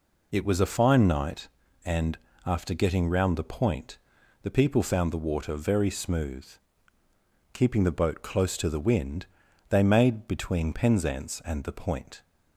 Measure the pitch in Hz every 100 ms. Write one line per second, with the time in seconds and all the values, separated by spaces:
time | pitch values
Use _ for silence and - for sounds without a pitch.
0 | _ _ _ 101 98 92 95 - 120 135
1 | 98 73 73 - - _ _ _ 87 82
2 | 80 80 _ _ - 87 - 85 98 92
3 | 85 90 95 80 - - 120 69 - -
4 | _ _ _ _ 101 - 139 127 95 92
5 | 85 80 78 76 78 76 76 104 101 -
6 | - 85 73 65 - - _ _ _ _
7 | _ _ _ _ _ - 123 110 90 78
8 | 82 - - 101 92 - 85 76 82 117
9 | 69 82 - _ _ _ _ 101 101 107
10 | 123 110 - 92 - 90 80 - 120 110
11 | 80 67 67 - - 76 69 - - 69
12 | - - _ _ _